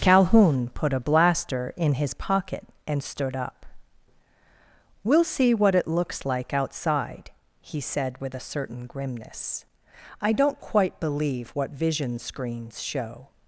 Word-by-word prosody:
Calhoun 185 - +7
put 150 -3 -1
a 130 - +1
blaster 150 -4 +3
in 155 -5 +2
his 145 -1 -1
pocket 195 -1 -2 0.2
and 145 -2 -1
stood 135 -2 -4
up. 125 -1 -7 1.4
"We'll 310 +9 +5
see 255 -6 +3
what 205 -4 +4
it 180 - +4
looks 170 +2 -2
like 130 0 -3
outside," 140 -1 -2 0.3
he 150 - -7
said 130 -1 -3
with 135 -1 -7
a 130 - -6
certain 125 -3 -6
grimness. 125 -3 -6 0.6
"I 210 +1 +3
don't 280 +5 +3
quite 195 -6 0
believe 145 -6 -2
what 140 -1 -3
vision 145 -4 -1
screens 120 -3 -7
show." 125 0 -5
145 Hz, 140 wpm, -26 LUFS, 130-180 Hz, 1.4 s, Calhoun